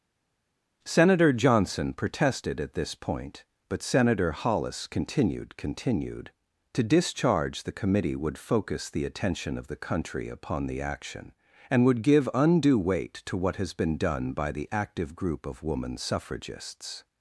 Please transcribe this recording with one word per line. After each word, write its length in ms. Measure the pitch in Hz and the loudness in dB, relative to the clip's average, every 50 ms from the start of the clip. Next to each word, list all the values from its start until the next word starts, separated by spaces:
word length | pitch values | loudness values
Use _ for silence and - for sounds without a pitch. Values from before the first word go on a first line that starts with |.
| _ _ _ _ _ _ _ _ _ _ _ _ _ _ _ _ _ | _ _ _ _ _ _ _ _ _ _ _ _ _ _ _ _ _
Senator 460 | - - 170 165 185 190 165 170 151 | 0 4 6 6 6 8 6 6 4
Johnson 640 | 131 113 110 139 120 110 92 - - - 76 69 67 | 6 6 4 6 6 6 4 2 0 -4 -4 -4 -2
protested 640 | - - 98 - - 156 135 - - - 82 69 69 | -2 -4 -4 0 2 0 0 0 -2 -6 -6 -4 -4
at 140 | 73 69 _ | -6 -6 _
this 220 | 87 76 - - | -4 -4 -4 -6
point, 480 | _ - - 85 62 65 71 - - - _ _ _ _ _ | _ -6 -4 -4 -4 -6 -10 -14 -18 -20 _ _ _ _ _
but 140 | 95 - - | -6 -6 -2
Senator 480 | - - 135 120 120 117 92 90 82 | 2 2 4 4 4 4 2 2 0
Hollis 560 | 76 - - 120 107 90 65 64 - - - | -2 -2 0 0 0 0 0 -4 -6 -10 -12
continued 680 | - - 101 76 - - 156 120 87 65 60 58 - - | -6 -4 -4 -4 -2 0 0 0 2 0 -4 -8 -12 -14
continued: 760 | - - 76 69 - - 139 117 80 67 60 57 58 - - _ _ _ _ _ _ _ _ - | -8 -6 -6 -6 -4 -2 -2 -2 -2 -2 -4 -8 -12 -14 -16 _ _ _ _ _ _ _ _ -2
"To 80 | - | -2
discharge 840 | 117 107 151 175 175 - - - - 131 104 82 73 67 - - - | 2 4 4 2 2 0 -4 -2 2 2 2 2 2 -2 -6 -6 -10
the 80 | - | -10
committee 440 | - - - 95 98 104 90 76 65 | -8 -2 0 2 2 2 2 0 -4
would 220 | 67 76 78 69 | -2 -4 -4 -4
focus 520 | - - - 139 110 - - 78 71 - - | -6 -4 0 0 0 0 -2 -8 -8 -8 -6
the 160 | - 80 71 | -4 -4 -4
attention 540 | 69 - - - 95 85 - - 82 65 62 | -4 -4 -4 -2 -2 -2 -2 -4 -6 -6 -6
of 80 | 60 | -8
the 80 | - 73 | -10 -12
country 520 | - - - - 85 73 - - 69 57 | -10 -6 -4 -4 -4 -4 -4 -6 -8 -8
upon 380 | 58 60 - - - 92 71 69 | -8 -10 -12 -8 -6 -4 -4 -4
the 160 | 67 65 65 | -4 -4 -4
action 520 | 69 71 73 - - - - - - - _ _ _ _ _ _ - - | -4 -6 -6 -8 -10 -14 -14 -14 -16 -16 _ _ _ _ _ _ -6 0
and 160 | 135 123 123 | 2 4 6
would 160 | 131 127 117 | 4 4 4
give 260 | 107 143 143 151 131 120 - | 4 4 4 6 4 2 0
undue 460 | 123 147 160 175 170 135 143 135 107 | 2 4 6 6 6 6 6 4 4
weight 340 | 82 90 95 80 62 - - - _ | 4 2 0 0 -2 -6 -12 -14 _
to 120 | - - | -6 -4
what 200 | 95 87 92 87 | -2 -2 -2 -2
has 160 | - 98 85 - | -2 -6 -6 -2
been 220 | - 95 82 78 | -2 0 0 0
done 380 | 71 - 87 73 65 64 65 65 | 0 0 -2 0 -2 -4 -4 -4
by 180 | - 73 76 | -4 -4 -4
the 160 | 67 73 - - | -4 -6 -6 -4
active 420 | 110 107 104 - _ - 87 73 80 | -4 -4 -4 -4 _ -6 -6 -6 -6
group 320 | - 98 90 76 69 - | -4 -4 -4 -4 -4 -6
of 160 | 71 65 - | -10 -10 -6
woman 360 | 78 78 73 64 62 64 62 | -4 -4 -2 -2 -4 -6 -8
suffragists." 1040 | 62 - - 110 90 - - - 60 - - - - - - - _ - - - - _ _ _ _ | -8 -6 -4 -4 -4 -4 -8 -10 -10 -10 -12 -14 -14 -14 -16 -16 _ -14 -14 -14 -16 _ _ _ _